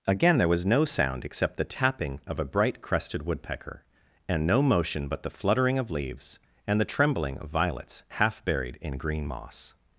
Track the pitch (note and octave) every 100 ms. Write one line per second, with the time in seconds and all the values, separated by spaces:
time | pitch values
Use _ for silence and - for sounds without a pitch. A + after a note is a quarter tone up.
0 | - G2 F3 D#3 E2+ E2+ F2+ B2 D#3 -
1 | C2+ C2 D2 - F2+ - D#2+ - C3 -
2 | C#2+ C#2 - E2+ C#2 G2 A2+ - - E2+
3 | - F2 D#2 D#2 - C#2 - - _ _
4 | _ _ - E2+ D#2 A2+ C#3+ F#2 E2 D#2
5 | C#2+ D2 D#2 - F#2+ A2+ B2+ C3+ A#2 D2+
6 | C2+ B1+ - - _ _ - G#2 G#2+ -
7 | D3 G#2+ C#2+ C2 C#2+ E2 F2 B1 - -
8 | _ - A2 - - D2 B1 - D#2+ C2+
9 | D#2 D#2 D2 A#1+ A1 - - _ _